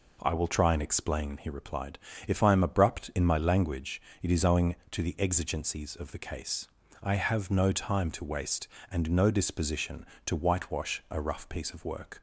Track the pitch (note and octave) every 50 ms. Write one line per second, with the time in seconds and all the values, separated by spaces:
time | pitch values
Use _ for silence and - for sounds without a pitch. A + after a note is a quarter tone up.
0 | _ - _ - - - E2+ E2 F2 E2+ - - F2+ E2+ E2 D2+ D2+ - - -
1 | - - D2+ D#2 D2+ C#2+ C#2+ C#2+ - D#2 D2 C#2 _ - D2 C2+ C2+ C#2+ D2 -
2 | - - - - - - F#2+ - A2 G#2 G2 F#2+ F2+ E2 - - G2 G2+ - -
3 | - - - F2+ F2+ E2+ E2 D2+ D#2 E2+ F2+ G2 F2+ D#2+ C#2 C2+ C2+ - - -
4 | - - - - - F2 F2+ E2 F2 F2 F2 F2 F2 E2+ F2 - _ - - -
5 | E2+ F2 E2 - G2 F#2 F#2 F#2+ D2+ - - D#2 C#2+ - - D#2 D2+ D2 - -
6 | E2 D2 - - - - - C2+ - - - - - _ _ _ _ _ - -
7 | - G2 G2+ G2 G2 - A#2 A2 F#2+ F2+ G2 F#2+ F#2+ G2 F#2 - - - G2+ G2
8 | F2+ D#2+ D2+ - - D2 D2+ D2 C#2 - - - - - - - - - - E2+
9 | E2+ D#2+ E2+ F2+ F#2+ G#2+ G#2+ G#2 F#2 - - - D#2+ D2 D#2 D2+ - - D2 C#2
10 | - - - - _ - F#2 D#2+ D#2+ F2 F2+ F#2 - - D#2+ D2 D2+ - - -
11 | _ _ - D#2 D2 D2+ D2+ - - - - F2 D#2+ - - D#2+ - F2 D#2 -
12 | - - - -